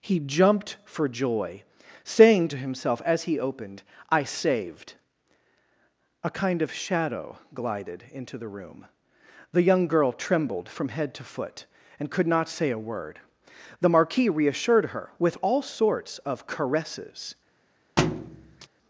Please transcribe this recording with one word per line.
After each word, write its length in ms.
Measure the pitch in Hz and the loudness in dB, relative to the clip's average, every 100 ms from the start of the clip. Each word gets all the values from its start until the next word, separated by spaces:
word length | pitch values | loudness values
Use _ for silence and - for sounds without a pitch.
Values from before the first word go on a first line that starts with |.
He 180 | - 180 | 0 -2
jumped 580 | 143 147 190 208 - - | 0 4 4 4 -4 -18
for 240 | - - 143 | -12 -4 -4
joy, 540 | 117 131 113 87 98 _ _ - - | -2 -2 -2 -4 -8 _ _ -20 -20
saying 440 | - - 226 208 165 | -6 8 10 10 2
to 80 | 139 | -2
himself 460 | 135 127 139 120 | -6 -4 -2 -2
as 180 | 156 165 | 0 -2
he 160 | 180 143 | -2 -2
opened, 440 | 131 131 101 98 _ - - | -4 -6 -14 -16 _ -20 -2
"I 140 | 160 | -2
saved!" 720 | 135 - 165 123 87 76 - - _ _ _ _ _ _ _ _ _ _ _ _ | 0 -4 -2 -2 -4 -12 -20 -20 _ _ _ _ _ _ _ _ _ _ _ _
A 80 | 165 | -8
kind 320 | - 190 175 | -2 -2 0
of 100 | 151 | -2
shadow 640 | - - 175 160 104 73 - _ | -6 -4 -2 -2 -6 -10 -16 _
glided 520 | - 117 104 92 87 - | -8 -6 -6 -8 -12 -14
into 280 | 139 120 127 | -14 -12 -12
the 80 | 110 | -12
room; 400 | 101 87 - - _ _ _ - - - | -12 -14 -18 -20 _ _ _ -20 -20 -2
the 100 | 175 | 2
young 260 | 180 185 170 | 4 4 4
girl 240 | 156 135 | 2 2
trembled 580 | 120 - 175 139 92 87 | -2 -2 0 0 -6 -8
from 200 | - 143 | -6 -6
head 240 | 123 143 | -4 -6
to 100 | - | -8
foot, 420 | 123 - 110 - - _ _ - | -12 -10 -10 -10 -20 _ _ -12
and 100 | 147 | -6
could 160 | - | -2
not 240 | 170 165 160 | 2 2 0
say 220 | - 156 | -2 -2
a 80 | 110 | -2
word. 400 | 110 104 78 - _ _ _ - - - | -6 -8 -10 -14 _ _ _ -20 -20 0
The 80 | 170 | 6
marquis 380 | 165 165 - 240 | 6 4 2 2
reassured 600 | 151 143 135 - 226 160 | 4 2 2 4 4 2
her 240 | 120 - _ | -8 -12 _
with 180 | 170 - | 0 2
all 200 | 190 269 | 0 0
sorts 580 | - - 220 117 - - | -2 0 2 2 -4 -10
of 280 | 143 123 - | -6 -8 -8
caresses. 880 | - 135 151 156 - - - - - _ _ _ _ _ - - - - - - - - _ | -4 0 0 -2 -12 -14 -14 -16 -18 _ _ _ _ _ 2 2 -2 -12 -20 -20 -20 -20 _